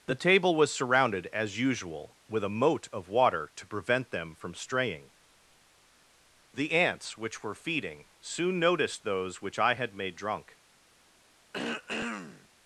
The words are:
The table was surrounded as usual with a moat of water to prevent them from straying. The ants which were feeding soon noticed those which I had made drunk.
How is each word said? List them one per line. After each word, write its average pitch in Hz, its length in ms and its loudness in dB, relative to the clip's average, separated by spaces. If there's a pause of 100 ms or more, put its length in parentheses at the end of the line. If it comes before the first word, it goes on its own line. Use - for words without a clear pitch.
The 131 80 0
table 180 400 4
was 151 180 6
surrounded 123 580 2
as 107 280 -2
usual 98 580 -2 (100)
with 107 160 -2
a 101 60 -2
moat 127 420 2
of 95 160 -8
water 95 480 4
to - 120 -16
prevent 120 420 0
them 82 260 -6
from 87 200 -12
straying. 101 560 -4 (1400)
The 147 180 -4
ants 160 460 0
which 110 260 -8
were 104 120 -6
feeding 101 540 -8 (100)
soon 180 400 -2
noticed 165 440 2
those 95 380 -2
which 101 180 -6
I 117 160 4
had 117 200 -4
made 95 220 -8
drunk. 101 420 -8 (2000)